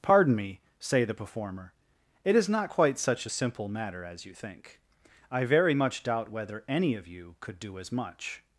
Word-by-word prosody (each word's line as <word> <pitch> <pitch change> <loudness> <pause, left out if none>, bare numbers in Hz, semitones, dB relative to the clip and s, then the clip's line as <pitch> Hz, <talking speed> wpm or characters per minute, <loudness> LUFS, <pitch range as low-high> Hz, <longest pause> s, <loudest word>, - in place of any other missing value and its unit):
Pardon 195 -10 +7
me," 100 -3 -7 0.2
say 130 -3 +2
the 110 - -4
performer," 100 -4 -10 0.5
it 195 +3 +4
is 230 -4 +6
not 210 -3 0
quite 150 -7 +4
such 125 -2 0
a - - -9
simple 115 -2 -3
matter 100 -4 -7
as 85 -1 -12
you - - -17
think. - - -15 0.5
I 125 0 0
very 150 +4 +5
much 135 -1 0
doubt 115 -3 -2
whether 110 -1 -8
any 155 -2 +1
of 100 -5 -13
you 85 -1 -17
could 90 - -12
do 95 -2 -11
as 95 - -12
much. 125 -1 -7
115 Hz, 195 wpm, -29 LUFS, 100-135 Hz, 0.5 s, Pardon